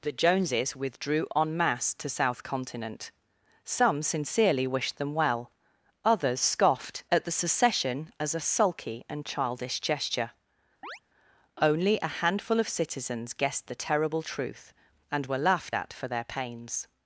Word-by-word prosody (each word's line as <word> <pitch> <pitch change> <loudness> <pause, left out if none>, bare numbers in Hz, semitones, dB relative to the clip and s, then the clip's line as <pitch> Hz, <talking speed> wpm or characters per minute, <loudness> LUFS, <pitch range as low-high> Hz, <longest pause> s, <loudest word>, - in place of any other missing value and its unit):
"The 150 - -3
Joneses 170 -5 +2
withdrew 135 +3 -2
en 155 +1 +2
masse 165 -8 +2
to 145 - -7
South 125 -1 0
Continent. 120 -4 -7 0.5
Some 145 - +3
sincerely 155 - +2
wished 130 -1 -1
them 145 0 -3
well; 120 -7 +1 0.5
others 145 - +3
scoffed - - +3
at - - +4
the 170 - -4
secession 165 - +2
as 150 0 0
a 165 - -2
sulky 165 - +1
and 150 - -7
childish 125 -2 -3
gesture. 125 -6 -1 1.3
Only 170 +8 +4
a 160 - -3
handful 200 +6 +2
of 225 - 0
citizens 125 -7 -3
guessed 140 +1 -1
the 125 - -8
terrible 155 +4 0
truth, - - -7 0.4
and 145 -2 -2
were 135 -1 -1
laughed 180 +4 +2
at - - -3
for 130 - -7
their 120 -1 -3
pains. 120 -3 -6
145 Hz, 140 wpm, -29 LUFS, 125-165 Hz, 1.3 s, at